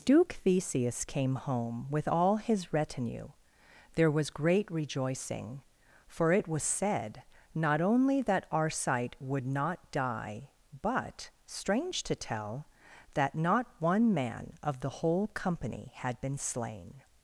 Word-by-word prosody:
Duke 320 +8 +7
Theseus 160 -11 +2
came 135 -3 -1
home 120 -3 -3
with 150 0 -1
all 185 +5 +5
his 215 -6 -1
retinue. 150 -6 -3 0.6
There 160 -1 +6
was 150 -2 +1
great 175 +7 +3
rejoicing, 130 -5 -4 0.5
for 165 -1 +2
it 200 +2 +4
was 155 -4 -2
said 125 - 0 0.3
not 160 -1 +2
only 260 +8 +5
that 195 -6 +1
Arcite 155 -6 0
would 135 -1 -3
not 140 +6 -2
die, 125 -3 -4 0.3
but, - - -3 0.2
strange 285 - -1
to 155 - -2
tell, 115 +3 -6 0.5
that 140 +1 +1
not 195 +10 +3
one 200 +7 +5
man 125 -5 -3
of 150 -4 -2
the 140 - -3
whole 170 +8 +1
company 130 - -5
had 125 -1 -5
been 135 +1 -4
slain. 115 -1 -5
150 Hz, 130 wpm, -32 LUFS, 130-180 Hz, 0.6 s, Duke